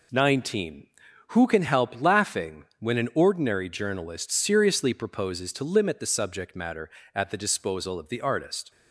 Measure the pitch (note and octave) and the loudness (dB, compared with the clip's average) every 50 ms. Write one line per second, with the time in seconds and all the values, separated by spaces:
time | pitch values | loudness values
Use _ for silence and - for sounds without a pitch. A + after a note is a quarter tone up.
0 | _ _ A2+ C3 C#3 C#3+ C#3 C3 A#2 - - G#2+ F2 D#2+ D2 C#2+ - _ _ _ | _ _ 2 2 4 4 4 2 0 -4 -4 -4 -4 -6 -10 -16 -20 _ _ _
1 | - - - - _ _ - A3 B3+ B3 - G3+ E3+ C3 C#3 B2+ B2 - - A2+ | -20 -20 -20 -20 _ _ 4 4 6 6 6 2 4 4 2 2 2 0 -2 0
2 | C3+ F3 G3 G#3 G3+ - - G2+ E2+ D#2+ D#2 D2+ - _ _ _ A2 A2+ A#2+ A#2+ | 2 4 4 4 2 2 -2 -6 -6 -6 -10 -16 -20 _ _ _ -2 0 0 0
3 | A2+ A#2+ _ D#3 E3+ G3 G3+ F3 D3+ A#2+ G2+ F#2+ F#2 F#2 F2 - G#2 G2+ G2 F#2+ | 0 0 _ 4 4 4 4 2 0 0 0 -2 -2 -6 -6 -6 -4 -4 -4 -6
4 | E2 E2+ G2+ G2+ - - - - - - G#3 G#3+ G#3 G3 - - - C3 A2+ - | -8 -10 -10 -10 -6 -4 -2 -2 0 4 4 6 6 4 2 2 0 0 0 0
5 | A#2 G2+ - - G2 F#2+ F2+ E2+ F#2 F2+ - - C3+ D3+ F#3+ G#3+ G#3 F3+ D3+ - | -6 -8 -4 -4 -4 -4 -4 -6 -8 -10 -8 -8 -8 0 2 2 2 2 -2 -4
6 | - - - - G#2+ F#2+ F2+ G2 F2+ - _ F2+ F2 E2+ D#2+ D#2+ D#2+ - - - | -2 -2 -2 -2 -2 -4 -6 -8 -10 -10 _ -8 -8 -8 -8 -8 -12 -12 -14 -20
7 | - _ _ G2 G2 - - F#2+ G#2 G2+ - - - G#2 F#2+ F#2 E2+ F#2 F#2 E2+ | -20 _ _ -4 -4 -4 -4 -6 -2 -2 -2 -2 -2 -4 -4 -4 -4 -6 -8 -8
8 | D#2 - A#2+ A2 - C#3 A#2+ F2+ - - - - - - _ _ _ _ | -8 -10 -10 -6 -4 -4 -4 -4 -4 -8 -10 -10 -12 -14 _ _ _ _